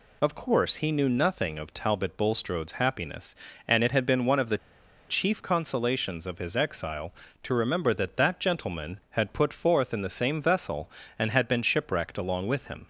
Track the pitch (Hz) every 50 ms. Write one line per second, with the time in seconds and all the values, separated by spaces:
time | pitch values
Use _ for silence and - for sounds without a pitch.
0 | _ - - - 147 151 - - - 254 240 135 90 - - - 151 156 156 143
1 | 143 131 123 123 151 185 185 - 101 82 78 78 76 - _ - - 113 107 95
2 | 98 90 - - 104 107 110 - - - 90 82 80 76 - - 127 131 - -
3 | 87 73 - - - - - - - - - - - - 117 113 117 120 120 139
4 | 127 131 131 127 123 123 139 139 127 113 107 - - - - - - - - -
5 | _ - - - - 190 214 - - - 185 170 160 - - 123 117 120 131 127
6 | - - 87 82 82 92 87 - 95 85 92 117 147 151 - - - 80 78 76
7 | 78 87 - - - - _ _ - - 127 120 113 120 151 185 160 127 104 -
8 | 98 90 - - 131 165 180 _ - 185 175 - - 101 87 80 76 78 98 107
9 | _ _ - - 107 - - - 151 143 - - - 165 175 147 127 - - 104
10 | 98 92 - - 120 131 151 156 139 160 185 185 - - 80 73 76 - - -
11 | - - - - 110 110 101 131 123 - 127 120 117 - - 156 - - 98 85
12 | 82 - - - 92 92 92 90 95 104 135 139 - - - 80 107